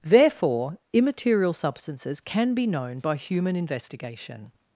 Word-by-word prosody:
Therefore 160 - +5 0.2
immaterial 230 -7 +3
substances 145 -2 -5
can 230 +9 0
be 245 0 0
known 130 - -4
by 155 +3 -1
human 180 +5 -2
investigation. 120 -8 -8
165 Hz, 115 wpm, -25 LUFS, -, 0.2 s, Therefore